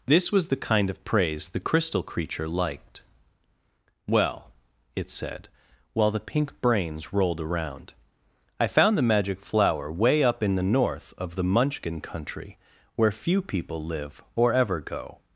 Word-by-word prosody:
This 170 +6 +5
was 195 -5 +3
the 135 - +1
kind 105 -6 +1
of 95 0 -8
praise 85 -7 +1
the - - -4
crystal 160 0 +1
creature 80 -1 -5
liked. 85 -4 -4 1.0
"Well," - - +1 0.4
it - - -4
said, - - -4 0.5
while 110 -1 +4
the 110 0 -4
pink 150 -1 -2
brains 90 -11 0
rolled 90 -4 +1
around, 80 -3 -5 0.7
"I - - +4
found 215 0 +5
the 130 - +3
Magic 100 -3 +1
Flower 100 -7 +1
way 120 - +4
up 120 -3 +2
in 100 -2 +2
the 95 +1 0
north 130 +1 0
of 90 -2 -6
the 95 - -1
Munchkin 95 - 0
Country 75 -1 -9 0.4
where 110 -1 +4
few 170 - 0
people 85 - -5
live 75 -3 -7
or 120 +1 +4
ever 105 -11 +2
go. - - -9
100 Hz, 155 wpm, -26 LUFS, 85-120 Hz, 1.0 s, This